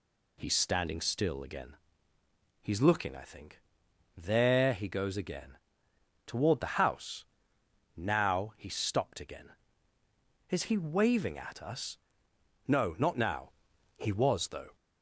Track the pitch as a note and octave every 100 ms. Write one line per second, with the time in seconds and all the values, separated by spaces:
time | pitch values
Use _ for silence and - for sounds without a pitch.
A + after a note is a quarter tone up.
0 | _ _ _ _ D2 - - F2+ E2+ E2
1 | - - F#2+ C#2 C2 C#2 B1+ - _ _
2 | _ _ _ _ _ _ - G2+ D3 E3
3 | - C2 C#2 C#2 D2 - _ _ _ _
4 | _ - E2+ A2+ B2 B2+ C3 G2+ G2+ G2
5 | G2 G2 F#2 C#2+ C2+ - _ _ _ _
6 | _ _ - A#2+ D3+ C#3+ - - F3 C2+
7 | - - - _ _ _ _ _ _ -
8 | F#2 G#2+ G2+ F#2 G#2+ - F#2+ - - C3
9 | - - D2 - - - _ _ _ _
10 | _ _ _ _ _ F#3 - G#3+ D#3+ E3+
11 | A3+ A#3+ A2+ C#2+ - - D2+ B2 - -
12 | _ _ _ _ _ _ - C#3 G#2 D#2+
13 | D#3 B2+ A2 C#2+ C2 _ _ _ _ _
14 | A2 G2 C3+ G2 - C#2+ C2+ _ _ _